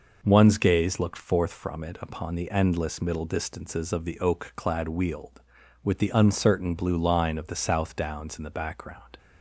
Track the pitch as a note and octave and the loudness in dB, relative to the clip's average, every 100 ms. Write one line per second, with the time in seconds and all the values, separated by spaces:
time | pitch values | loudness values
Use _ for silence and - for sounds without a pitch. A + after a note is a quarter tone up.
0 | _ _ G#2 G#2 G#2+ G2+ F#2+ E2+ E2+ - | _ _ 6 8 8 6 4 4 2 -2
1 | F2 - - F2 E2+ - - D#2+ D#2+ - | -6 -6 -2 0 0 -4 -10 -8 -10 -12
2 | - - E2 E2+ F2 G2+ F#2+ E2+ D#2+ - | -12 -10 -6 -6 -2 2 2 2 -2 -4
3 | F2 D#2+ E2 F2+ - - F2 E2 E2 F2 | -4 -4 -4 -4 -6 -10 -8 -8 -4 -4
4 | E2 E2 F2+ E2+ - - F2+ E2 E2 E2 | -6 -2 -2 -2 -6 -6 -4 -4 -4 -2
5 | F2+ D2+ - - _ _ - _ - F#2 | -4 -4 -12 -20 _ _ -20 _ -4 -2
6 | G#2 A2+ G#2+ - A2+ F#2 F2+ E2+ F2+ E2+ | 2 4 4 4 2 2 -2 -2 -2 0
7 | E2+ E2+ E2 D#2 E2 E2+ - E2 D#2+ - | 2 2 0 -4 -8 -8 -2 -2 -2 -6
8 | D#2 D2+ D#2 - D#2 E2 D#2+ D#2+ D2+ D#2 | -8 -8 -12 -12 -10 -8 -8 -10 -16 -18
9 | - - _ _ | -20 -20 _ _